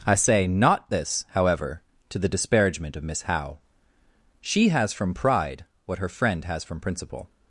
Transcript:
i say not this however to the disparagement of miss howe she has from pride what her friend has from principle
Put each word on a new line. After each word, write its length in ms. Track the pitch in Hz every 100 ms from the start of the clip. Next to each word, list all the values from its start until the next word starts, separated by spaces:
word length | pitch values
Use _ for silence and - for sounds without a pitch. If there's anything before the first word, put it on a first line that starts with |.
i 100 | -
say 320 | 98 - 107 92
not 420 | 92 131 196 _
this 360 | 92 73 - -
however 500 | 95 92 82 73 76 _ _ _
to 100 | 98
the 100 | 90
disparagement 680 | 95 - 113 98 85 78
of 80 | 76
miss 200 | 78 78
howe 360 | - 82 71 73 _ _ _ _ _ _ _ _
she 300 | - 202 226
has 240 | 156 107
from 200 | - 95
pride 520 | 90 131 120 73 67 - _
what 140 | - 92
her 100 | 92
friend 360 | - 120 85
has 180 | 80 80
from 160 | - 82
principle 500 | - 85 - 64 - _ _